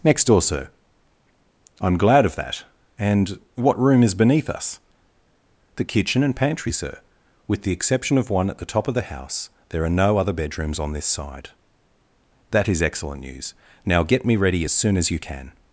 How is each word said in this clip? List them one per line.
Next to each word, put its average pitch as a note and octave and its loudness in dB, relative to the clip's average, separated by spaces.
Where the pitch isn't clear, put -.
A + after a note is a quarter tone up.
"Next D3+ 4
door, G#2 6
sir." C#2+ -6
"I - -4
am F2+ 2
glad A#2 6
of F2 -2
that; C2+ -10
and G2+ 0
what B2 2
room B2+ 6
is G#2 4
beneath B2 2
us?" - -10
"The - -4
kitchen A#2+ 0
and C3+ 0
pantry, D3+ -2
sir. - -8
With G#2 -2
the G2 -2
exception B2+ 0
of A#2+ -2
one F#2+ 0
at - -8
the - -10
top - -2
of B2 -4
the A#2+ -2
house, - -12
there D#2+ -2
are E2 0
no G2+ 4
other F#2+ 0
bedrooms D#2 -6
on D2+ -4
this D2+ -8
side." C#2+ -8
"That G#2+ 0
is F2 0
excellent D2 -4
news. C2 -14
Now F2 4
get F2 0
me A#2 2
ready F2+ 2
as D#2 -4
soon G2+ 2
as E2+ 0
you E2 -2
can." C2+ -12